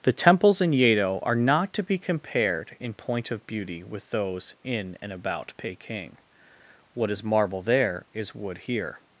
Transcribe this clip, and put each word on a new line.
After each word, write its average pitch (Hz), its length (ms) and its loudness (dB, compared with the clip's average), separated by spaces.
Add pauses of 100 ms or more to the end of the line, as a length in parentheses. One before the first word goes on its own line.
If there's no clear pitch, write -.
The 127 80 4
temples 190 500 6
in 175 100 4
Yedo 107 500 4
are 120 140 0
not 143 380 2
to 208 100 -2
be 185 160 -2
compared 110 800 -2
in 120 140 -8
point 120 360 -6
of 110 160 -6
beauty 92 420 -8
with 104 220 -12
those 95 540 -4
in 104 360 -6
and 101 120 -12
about 92 460 -8
Peking; 95 600 -12 (800)
what 110 160 -2
is 104 120 -4
marble 107 380 0
there 110 540 0
is 107 180 -8
wood 98 300 -10
here. 107 380 -6 (180)